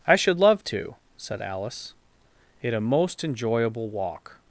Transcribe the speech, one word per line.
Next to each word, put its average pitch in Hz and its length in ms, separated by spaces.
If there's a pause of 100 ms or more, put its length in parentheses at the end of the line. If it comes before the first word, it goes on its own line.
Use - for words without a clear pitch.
"I 165 80
should 180 240
love 202 260
to!" - 300 (200)
said - 260
Alice. 98 520 (680)
It 120 120
a 110 80
most 143 420
enjoyable 117 680
walk. 95 500 (120)